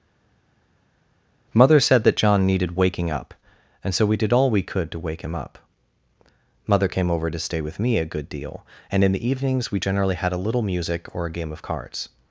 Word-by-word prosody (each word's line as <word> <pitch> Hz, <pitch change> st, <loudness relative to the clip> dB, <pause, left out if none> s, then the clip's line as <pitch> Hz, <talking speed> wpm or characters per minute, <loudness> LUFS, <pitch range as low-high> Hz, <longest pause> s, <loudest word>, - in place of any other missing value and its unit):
Mother 135 Hz, +6 st, +8 dB
said 125 Hz, -2 st, +5 dB
that -, -, +4 dB
John 100 Hz, -2 st, +4 dB
needed 90 Hz, -2 st, 0 dB
waking 90 Hz, -3 st, +1 dB
up, 70 Hz, -4 st, -6 dB, 0.5 s
and 95 Hz, -, -3 dB
so 110 Hz, -, +4 dB
we 110 Hz, +1 st, +2 dB
did 110 Hz, +1 st, -1 dB
all 130 Hz, +1 st, +5 dB
we 100 Hz, -3 st, +2 dB
could 90 Hz, -3 st, -4 dB
to 85 Hz, -, -7 dB
wake 80 Hz, -1 st, -6 dB
him 80 Hz, +2 st, -6 dB
up. 75 Hz, -, -9 dB, 1.1 s
Mother 100 Hz, -2 st, +3 dB
came 90 Hz, -1 st, -1 dB
over 85 Hz, -1 st, -1 dB
to 85 Hz, -, -6 dB
stay 80 Hz, -1 st, -3 dB
with 75 Hz, +4 st, -8 dB
me 115 Hz, +1 st, +1 dB
a 80 Hz, -, +1 dB
good 75 Hz, -2 st, -7 dB
deal, -, -, -10 dB, 0.2 s
and 100 Hz, 0 st, +2 dB
in 95 Hz, 0 st, +4 dB
the 115 Hz, +5 st, -2 dB
evenings 130 Hz, -2 st, -1 dB
we 100 Hz, -, -1 dB
generally 95 Hz, 0 st, 0 dB
had 90 Hz, 0 st, -2 dB
a -, -, -1 dB
little 110 Hz, +7 st, -1 dB
music 85 Hz, -4 st, -4 dB
or 85 Hz, -1 st, -3 dB
a 85 Hz, -, -6 dB
game 80 Hz, -2 st, -6 dB
of 75 Hz, -, -11 dB
cards. -, -, -6 dB
95 Hz, 210 wpm, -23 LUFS, 85-110 Hz, 1.1 s, Mother